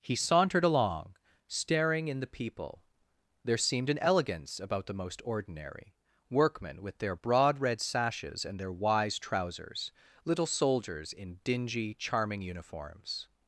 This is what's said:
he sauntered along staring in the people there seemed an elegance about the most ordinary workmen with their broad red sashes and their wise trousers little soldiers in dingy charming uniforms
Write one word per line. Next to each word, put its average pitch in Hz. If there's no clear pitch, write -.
he 127
sauntered 175
along 98
staring 160
in 135
the 131
people -
there 117
seemed 127
an 147
elegance 131
about 98
the 104
most 92
ordinary 92
workmen 107
with 98
their 98
broad 131
red 120
sashes -
and 95
their 95
wise 107
trousers -
little 165
soldiers 107
in 90
dingy 120
charming 104
uniforms 85